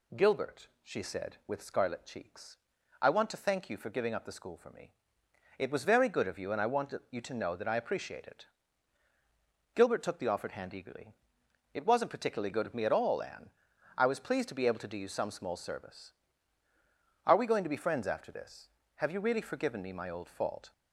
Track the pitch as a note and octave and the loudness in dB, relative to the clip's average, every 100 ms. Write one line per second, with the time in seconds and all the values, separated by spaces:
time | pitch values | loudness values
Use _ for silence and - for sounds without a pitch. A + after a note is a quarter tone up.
0 | _ A#2 G3+ G3+ - - - _ - A2+ | _ 4 4 6 -2 -8 -20 _ -10 -8
1 | F#2 F2+ E2+ - - G#2 - - F#2+ - | -4 -4 -6 -10 -8 -8 -2 2 2 0
2 | - - - - - - _ _ _ _ | -10 -14 -16 -20 -20 -20 _ _ _ _
3 | C3 F#3 A3 - - F#3+ - G#2+ A2+ A#2+ | 4 4 0 -2 -2 -2 -4 -8 -4 -2
4 | A#2 G#2 - - F#2+ E2 - - - _ | -2 -4 -6 -12 -14 -14 -18 -18 -20 _
5 | _ _ _ _ _ - C3 C#3 C#3+ A#3 | _ _ _ _ _ -4 -2 0 4 6
6 | B3+ D#3+ F#2+ F2+ F#2+ G#2+ G#2+ C#3 C#3 - | 6 2 0 -2 -2 0 2 0 -2 -8
7 | - B2 - B2 F2+ F2+ G#2 A2+ - - | -8 -10 -6 -2 -2 -2 -2 -2 -2 -4
8 | - C#2 - - - _ _ _ _ _ | -4 -10 -12 -20 -20 _ _ _ _ _
9 | _ _ _ _ _ _ _ - A#3+ A#3 | _ _ _ _ _ _ _ 6 6 6
10 | - F3 A#2 G2+ A2+ G#2 F#2 F#2+ F2+ - | -2 0 2 2 -2 -8 -8 -8 -12 -16
11 | - - _ _ _ _ _ - E3+ A#3+ | -18 -20 _ _ _ _ _ -2 4 4
12 | A#3 - C#3 - G2+ G#2+ G#2 - G#2+ F3 | 4 -2 -2 0 0 0 -2 0 4 4
13 | A#3 E2+ A#1 - - _ _ _ - - | 4 0 -2 -10 -18 _ _ _ -12 2
14 | B2+ C3+ - C4 A#3+ C3 B2 A2 G#2+ G#2+ | 4 4 0 0 0 2 2 2 -4 -8
15 | G2 - G#2 - F#2+ F2 - C#2+ - - | -6 -4 -4 -4 -6 -6 -6 -8 -10 -20
16 | - _ _ _ _ _ _ _ _ _ | -20 _ _ _ _ _ _ _ _ _
17 | _ _ - F3+ A#3 A3 E3 C#3+ F3+ D3 | _ _ 6 6 6 2 0 -2 0 0
18 | F#2+ D#2 - - - - - _ _ - | 0 -4 -6 -14 -14 -18 -20 _ _ -4
19 | D3 F#3+ A3 A#3 - D3 D3+ A#2 F#2 F#2 | -4 0 0 -2 -4 -4 -2 -2 -6 -6
20 | F2+ E2+ E2+ - G2 - - _ _ | -6 -6 -10 -2 -2 -2 -14 _ _